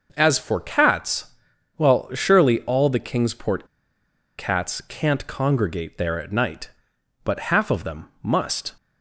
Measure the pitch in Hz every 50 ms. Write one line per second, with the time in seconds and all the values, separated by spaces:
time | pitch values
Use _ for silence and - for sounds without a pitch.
0 | _ _ - 147 156 160 139 - - - 110 90 - - - - 302 277 95 87
1 | - - - - - - _ _ _ _ _ _ _ _ _ - 156 139 127 -
2 | - - 127 - - - 196 190 165 131 117 113 - - 127 131 143 143 127 120
3 | - - - 123 120 113 - - - - 98 - - _ _ _ _ _ _ _
4 | _ _ _ _ _ _ _ - - - 95 90 90 - - - - _ - -
5 | - 151 143 - - - - - 135 139 143 123 110 85 82 90 82 - _ -
6 | 87 85 82 85 76 80 101 113 123 90 80 - - - _ _ _ _ _ _
7 | _ _ _ _ _ - 98 - - - 170 202 214 - 120 87 87 - 76 78
8 | 76 - _ _ - 107 135 180 151 135 - - - - - _ _ _ _ _